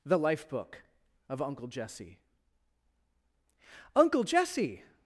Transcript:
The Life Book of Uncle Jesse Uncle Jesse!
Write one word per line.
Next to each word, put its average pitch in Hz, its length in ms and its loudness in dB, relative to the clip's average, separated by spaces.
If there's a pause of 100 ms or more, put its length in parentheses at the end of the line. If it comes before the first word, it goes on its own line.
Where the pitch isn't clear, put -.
The 175 140 2
Life 156 320 0
Book - 320 -8 (480)
of 135 140 -4
Uncle 127 240 -6
Jesse 110 500 -12 (1800)
Uncle 294 280 6
Jesse! 240 580 0 (240)